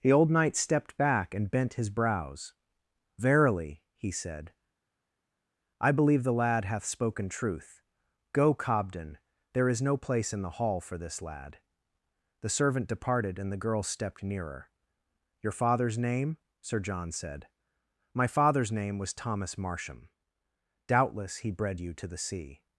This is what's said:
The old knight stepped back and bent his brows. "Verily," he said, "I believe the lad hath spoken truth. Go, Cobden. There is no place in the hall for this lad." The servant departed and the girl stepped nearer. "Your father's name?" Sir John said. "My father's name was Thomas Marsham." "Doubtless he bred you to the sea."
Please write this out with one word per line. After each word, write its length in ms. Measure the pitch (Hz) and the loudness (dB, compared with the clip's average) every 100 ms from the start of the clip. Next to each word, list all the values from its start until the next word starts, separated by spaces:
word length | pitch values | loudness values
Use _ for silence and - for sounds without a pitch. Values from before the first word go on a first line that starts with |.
The 100 | 131 | 8
old 200 | 139 160 | 8 8
knight 240 | 160 156 | 6 4
stepped 420 | - - 151 - - | 0 0 0 0 0
back 380 | 143 120 92 | 2 2 0
and 160 | 98 101 | -2 0
bent 240 | 127 127 | 0 0
his 160 | - 107 | -2 -2
brows. 600 | 104 117 98 71 71 - _ _ _ _ _ _ - | 0 0 0 -4 -10 -16 _ _ _ _ _ _ -2
"Verily," 680 | 123 147 143 92 78 76 _ | 4 6 6 4 -2 -12 _
he 180 | _ 104 | _ -6
said, 400 | - 87 78 80 _ _ _ _ _ _ _ _ _ _ _ _ _ | -4 -8 -10 -12 _ _ _ _ _ _ _ _ _ _ _ _ _
"I 120 | 131 | 2
believe 320 | 143 147 143 | 6 6 4
the 100 | 127 | 2
lad 300 | 120 117 117 | 2 2 2
hath 200 | 98 110 | 0 -4
spoken 440 | - - 113 - 95 | -4 -2 -2 -2 -6
truth. 540 | - 117 80 - - _ _ _ _ _ | -2 -2 -4 -10 -20 _ _ _ _ _
Go, 220 | 143 151 | 2 4
Cobden. 640 | 139 - 110 98 90 78 78 _ _ _ | 2 0 0 0 -8 -10 -14 _ _ _
There 160 | 127 127 | 0 2
is 140 | 117 | 2
no 140 | 139 139 | 0 -2
place 380 | - 123 107 | 0 -2 -2
in 80 | 104 | -4
the 160 | 92 - | -6 -2
hall 220 | 117 92 | -2 -2
for 180 | - 87 | -6 -10
this 240 | 85 - | -8 -10
lad." 360 | 82 73 69 - _ _ _ _ _ _ _ _ | -10 -10 -14 -18 _ _ _ _ _ _ _ _
The 100 | 107 | -4
servant 380 | - 143 131 104 | 2 2 0 -4
departed 500 | 110 - 123 101 92 | -4 0 0 0 -4
and 140 | 98 | -6
the 120 | 98 | -4
girl 180 | 110 107 | -2 -2
stepped 420 | 98 - 101 - | -2 -4 -6 -6
nearer. 460 | 98 98 80 67 - _ _ _ _ _ _ _ | -6 -4 -6 -10 -16 _ _ _ _ _ _ _
"Your 100 | 107 | -6
father's 460 | - 120 120 123 110 | 0 2 2 0 0
name?" 400 | 120 123 143 156 _ _ | 0 0 -2 -6 _ _
Sir 200 | - 113 | -4 -4
John 320 | 98 92 85 | -2 -6 -6
said. 360 | - 82 71 - _ _ _ _ _ _ | -8 -10 -12 -16 _ _ _ _ _ _
"My 140 | 123 123 | -2 0
father's 440 | - 147 143 110 | 4 4 4 0
name 260 | 110 101 101 | -2 -2 -4
was 160 | 95 | -6
Thomas 440 | - 120 101 98 - | -6 -4 -4 -4 -6
Marsham." 520 | 92 87 - 62 - _ _ _ _ _ _ _ - | -6 -6 -8 -14 -20 _ _ _ _ _ _ _ 2
"Doubtless 500 | 123 135 104 95 - | 4 4 0 -8 -6
he 140 | 113 | -6
bred 300 | 92 104 90 | -2 -4 -4
you 140 | 87 | -8
to 120 | 80 90 | -8 -10
the 120 | 85 | -8
sea." 460 | - 95 71 67 _ | -8 -8 -10 -16 _